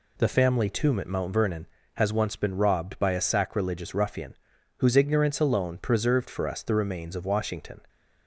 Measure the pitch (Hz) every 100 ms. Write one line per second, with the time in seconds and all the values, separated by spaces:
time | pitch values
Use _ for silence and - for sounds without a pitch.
0 | _ - 113 - 127 127 104 - 151 113
1 | - 95 92 104 104 82 - _ _ -
2 | 104 110 107 - 101 95 104 90 90 -
3 | 95 92 - 104 95 107 92 87 87 101
4 | 104 - 69 - _ _ _ _ 127 127
5 | 143 151 147 - 147 110 87 87 - 113
6 | 117 127 - - 76 69 - 107 101 90
7 | 82 90 95 104 - 82 - - _ _
8 | _ _